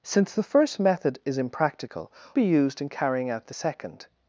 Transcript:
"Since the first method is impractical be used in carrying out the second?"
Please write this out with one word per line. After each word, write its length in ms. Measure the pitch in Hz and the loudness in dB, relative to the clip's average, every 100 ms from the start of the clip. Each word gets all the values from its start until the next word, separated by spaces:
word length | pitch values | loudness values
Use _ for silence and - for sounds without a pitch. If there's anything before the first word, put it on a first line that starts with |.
"Since 300 | - 202 196 | 2 0 2
the 100 | - | -2
first 360 | 202 285 302 - | 2 4 4 2
method 400 | 190 180 147 123 | 0 2 -2 -2
is 120 | - 131 | -4 -2
impractical 720 | 127 - 156 - 123 85 80 - - | -4 0 -2 -2 -12 -10 -14 -18 -4
be 100 | 277 | 0
used 380 | 208 156 139 - | 4 4 2 -2
in 60 | 143 | -10
carrying 420 | - 139 131 127 | -4 -2 -2 -4
out 160 | 113 - | -6 -8
the 80 | |
second?" 540 | - 165 - 92 78 - _ | -6 -6 -6 -14 -14 -20 _